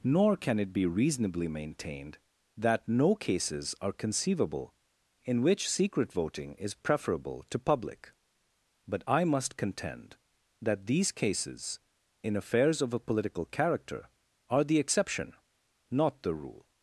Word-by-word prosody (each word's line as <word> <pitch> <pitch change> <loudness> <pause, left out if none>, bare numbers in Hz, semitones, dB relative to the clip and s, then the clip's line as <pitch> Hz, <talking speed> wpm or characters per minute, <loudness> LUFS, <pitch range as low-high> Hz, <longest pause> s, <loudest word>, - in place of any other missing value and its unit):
Nor 195 +11 +6
can 125 - 0
it 95 -2 -2
be 95 -1 +2
reasonably 100 - +1
maintained 75 -2 -9 0.4
that 115 0 +2
no 135 - +5
cases 75 - -2
are 100 - -1
conceivable 110 - -1 0.5
in 125 -1 +1
which 190 +8 +4
secret 175 - +1
voting 75 -2 -4
is 105 0 -6
preferable 150 +5 -2
to - - -2
public; - - -1 0.7
but - - -4
I 170 - +4
must 135 -4 +1
contend 90 -11 -6 0.5
that 100 -2 -1
these 175 +10 +3
cases, 65 -2 -2 0.4
in 110 -2 -1
affairs 145 +10 +3
of 130 -4 0
a 120 - 0
political 105 -8 -2
character, - - -2 0.4
are 145 - +5
the 155 +1 +4
exception, 145 - +1 0.6
not 145 +1 +1
the - - 0
rule. 75 -3 -12
115 Hz, 135 wpm, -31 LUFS, 90-145 Hz, 0.7 s, Nor